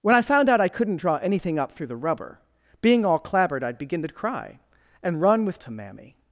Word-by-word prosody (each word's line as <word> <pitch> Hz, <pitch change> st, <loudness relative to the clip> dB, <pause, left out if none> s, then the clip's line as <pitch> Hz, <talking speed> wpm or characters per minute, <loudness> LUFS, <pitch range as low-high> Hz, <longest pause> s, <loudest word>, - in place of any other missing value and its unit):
When 225 Hz, +4 st, +5 dB
I 240 Hz, -, +7 dB
found 285 Hz, +2 st, +3 dB
out 235 Hz, -5 st, +6 dB
I 185 Hz, -, +3 dB
couldn't 215 Hz, 0 st, -2 dB
draw 165 Hz, -2 st, 0 dB
anything 180 Hz, -2 st, -2 dB
up 135 Hz, -2 st, -3 dB
through 150 Hz, -, -10 dB
the 120 Hz, -, -9 dB
rubber, 160 Hz, +6 st, -5 dB, 0.4 s
being 230 Hz, 0 st, +5 dB
all 165 Hz, -4 st, +3 dB
clabbered, 175 Hz, -7 st, 0 dB
I'd 120 Hz, -1 st, -5 dB
begin 155 Hz, +3 st, -6 dB
to 160 Hz, -, -5 dB
cry 220 Hz, -, -8 dB, 0.4 s
and 175 Hz, -4 st, -3 dB
run 215 Hz, +4 st, +4 dB
with 190 Hz, -4 st, -5 dB
to 125 Hz, -, -19 dB
mammy. 105 Hz, -4 st, -16 dB
180 Hz, 230 wpm, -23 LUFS, 150-215 Hz, 0.4 s, I